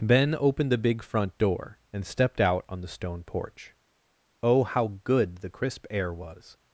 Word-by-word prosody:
Ben 130 +7 +6
opened 140 -2 +2
the 125 - +4
big 115 -1 +1
front 100 -4 -2
door 100 -5 -1
and 100 -1 -5
stepped 125 +6 +1
out 90 0 +3
on 95 -1 -9
the 90 - -9
stone 85 -2 -8
porch. 85 - -9 0.7
Oh, 120 +3 +6
how 110 -6 -1
good 115 -9 +2
the 95 0 -10
crisp 125 +6 -5
air 95 -5 -2
was! 85 -2 -15
110 Hz, 180 wpm, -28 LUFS, 90-125 Hz, 0.7 s, Ben